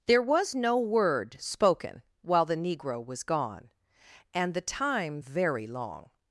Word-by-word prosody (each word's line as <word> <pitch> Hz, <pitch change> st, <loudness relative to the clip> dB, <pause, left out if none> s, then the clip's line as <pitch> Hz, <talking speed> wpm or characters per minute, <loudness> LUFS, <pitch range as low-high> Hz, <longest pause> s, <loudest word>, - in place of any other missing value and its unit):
There 240 Hz, +1 st, +8 dB
was 310 Hz, +6 st, +2 dB
no 240 Hz, -1 st, +3 dB
word 210 Hz, -, +1 dB
spoken 180 Hz, -, +1 dB, 0.2 s
while 170 Hz, -1 st, +4 dB
the 165 Hz, 0 st, -1 dB
negro 155 Hz, -8 st, -4 dB
was 130 Hz, 0 st, -8 dB
gone, 125 Hz, -, -3 dB, 0.6 s
and 180 Hz, 0 st, 0 dB
the 180 Hz, -, -2 dB
time 185 Hz, -, -2 dB
very 145 Hz, -5 st, -1 dB
long. 120 Hz, 0 st, -9 dB
170 Hz, 145 wpm, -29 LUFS, -, 0.6 s, There